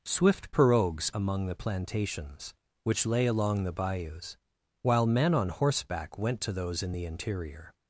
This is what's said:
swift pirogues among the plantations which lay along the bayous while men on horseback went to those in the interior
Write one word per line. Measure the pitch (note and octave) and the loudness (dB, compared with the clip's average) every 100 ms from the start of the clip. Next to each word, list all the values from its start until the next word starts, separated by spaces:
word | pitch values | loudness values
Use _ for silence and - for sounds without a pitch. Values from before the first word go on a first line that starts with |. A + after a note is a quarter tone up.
swift | - - F#3 - - | -6 2 4 4 -2
pirogues | - C3 A#2+ F#2 D#2 - | 4 6 6 2 -2 -4
among | G#2+ G2 G2 F#2+ | -2 -2 0 -2
the | F#2 | -4
plantations | A2 F#2+ F#2 A2 G2+ - D2 C#2+ - _ _ _ | -4 -2 -2 -2 -2 -6 -10 -12 -16 _ _ _
which | A2 A2 A2+ | -2 0 0
lay | A#2+ B2 | 2 2
along | A2 G#2 G#2 | 2 2 2
the | F#2+ | 0
bayous | E2+ F#2 F#2+ E2 D#2+ - - _ _ _ _ | -2 -2 -4 -6 -10 -14 -16 _ _ _ _
while | B2+ A#2+ A#2 | 2 4 4
men | A#2 D#3+ | 4 4
on | D#3 F#2 | 2 0
horseback | - C#3+ - - E2+ D#2+ - | 0 0 0 -4 -8 -6 -4
went | A2 B2+ | -4 -2
to | - | -4
those | F#2 F2+ F2 | -4 -4 -4
in | F#2+ | -4
the | F2+ E2+ | -4 -6
interior | D#2+ - F#2+ D#2+ D2+ D#2 _ | -6 -4 -4 -6 -10 -18 _